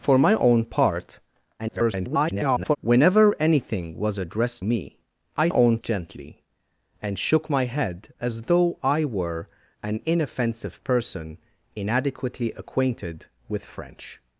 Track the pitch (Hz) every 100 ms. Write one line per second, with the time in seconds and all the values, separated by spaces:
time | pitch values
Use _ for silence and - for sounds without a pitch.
0 | - 135 160 220 123 120 113 - 120 87
1 | - - _ _ _ _ 113 - 117 95
2 | 92 143 151 98 139 123 87 147 - 120
3 | 160 202 214 - 160 156 - 98 85 87
4 | 107 101 87 104 120 - 101 117 71 _
5 | _ _ _ - 165 123 120 113 - 101
6 | 85 76 71 - _ _ _ _ _ _
7 | 104 98 - 160 - 139 127 135 107 87
8 | - _ 120 113 110 175 175 - 135 151
9 | 151 104 85 82 - _ _ _ 107 110
10 | - 165 147 - 117 113 101 - - 123
11 | 117 90 80 82 _ _ _ - 101 123
12 | 139 - 123 - 117 - - - 131 117
13 | 87 82 - _ - 104 - - 69 -
14 | - - _